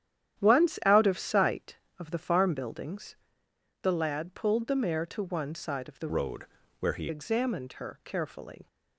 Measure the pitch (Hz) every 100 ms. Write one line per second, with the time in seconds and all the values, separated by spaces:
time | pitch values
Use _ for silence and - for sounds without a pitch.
0 | _ _ _ _ 202 262 339 - 196 208
1 | 202 180 - 208 147 - - - _ _
2 | 165 170 - 175 190 143 120 - 143 202
3 | - - _ _ _ _ _ _ 190 170
4 | 156 147 170 - 214 226 226 277 202 160
5 | 165 - 185 170 143 165 - 139 - -
6 | 156 113 67 60 - _ _ _ 90 82
7 | 78 151 - 226 254 175 127 - 117 -
8 | - 185 156 - - - - _ _